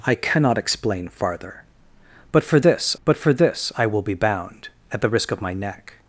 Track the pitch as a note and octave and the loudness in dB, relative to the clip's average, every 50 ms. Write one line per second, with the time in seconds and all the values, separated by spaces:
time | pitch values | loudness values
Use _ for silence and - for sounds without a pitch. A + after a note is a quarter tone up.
0 | - C3 B2 - - - - E3 D3+ B2+ A#2 A2 - - - - - A2+ G2 F2+ | 2 0 0 0 0 0 2 2 2 2 2 0 0 -4 -4 -2 -2 -4 -4 -4
1 | F2+ E2+ - - G#2 F#2 F2 E2 F2 F#2 - - - _ _ _ - - - _ | -6 -12 -6 -4 -4 -4 -4 -6 -12 -16 -18 -18 -20 _ _ _ -20 -20 -20 _
2 | - - - - - - - D#3 - - E3 D3 B2+ E3+ C3 - - - - - | -20 -20 -20 -20 -12 2 2 2 2 4 2 6 6 6 4 4 -2 -6 -6 -2
3 | - - D3+ - - D#3 C3+ B2+ E3+ C#3+ - - - - - - A#2 A2 G#2 G#2 | 0 0 0 2 2 0 4 4 4 2 2 -2 -8 -8 -2 0 0 0 0 -2
4 | G2 G#2+ G2 F2+ A2+ G#2+ G2+ F#2 F2 F#2 - - - - _ _ _ _ - G2+ | -2 -2 -2 0 0 0 0 -2 -6 -12 -14 -18 -20 -20 _ _ _ _ -4 -2
5 | - A2 A2+ A2 - - A#2 F#2+ G#2 F2+ F#2 F#2+ G2+ G2+ F#2 - _ - - _ | 0 0 0 0 0 -2 -6 -6 -4 -6 -6 -6 -6 -8 -8 -12 _ -20 -20 _
6 | _ | _